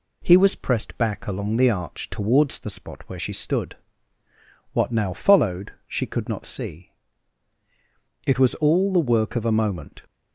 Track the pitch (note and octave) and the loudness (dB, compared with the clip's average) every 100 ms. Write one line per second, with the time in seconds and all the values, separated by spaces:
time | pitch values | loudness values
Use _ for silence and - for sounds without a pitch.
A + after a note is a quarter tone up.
0 | _ _ - F3+ F#3+ - - A#2 - - | _ _ 6 6 6 0 -2 -2 -2 -2
1 | A2+ G#2 - F#2+ G2+ A2+ B2+ G2 E2+ - | -4 -2 -6 -4 -2 2 2 2 -4 -8
2 | - - G2+ C3 D3+ - - - - - | -6 -4 2 2 2 -2 -6 -8 -12 -14
3 | - F#2 - G2+ - C3 F#2+ - _ _ | -10 -8 -4 -4 -2 -2 -4 -14 _ _
4 | _ _ _ _ _ _ _ B2 G#2+ A2+ | _ _ _ _ _ _ _ -2 0 0
5 | G2+ F2+ - G3 G#2 F2+ G2+ - _ - | -2 0 4 4 4 -2 -10 -16 _ -6
6 | A#2+ A#2+ G#2+ A2 - - A2+ D#2+ - _ | -4 -4 -4 -4 -4 -4 -6 -8 -18 _
7 | _ _ _ _ _ _ _ _ _ _ | _ _ _ _ _ _ _ _ _ _
8 | _ _ - C3 C3 - D3+ F3 G3 F#3 | _ _ -2 2 2 2 0 2 2 0
9 | C3 A2+ A2 A#2+ A2+ A2 G#2+ F2+ C#2+ - | 2 0 0 -2 0 0 0 -4 -10 -16
10 | - _ _ | -20 _ _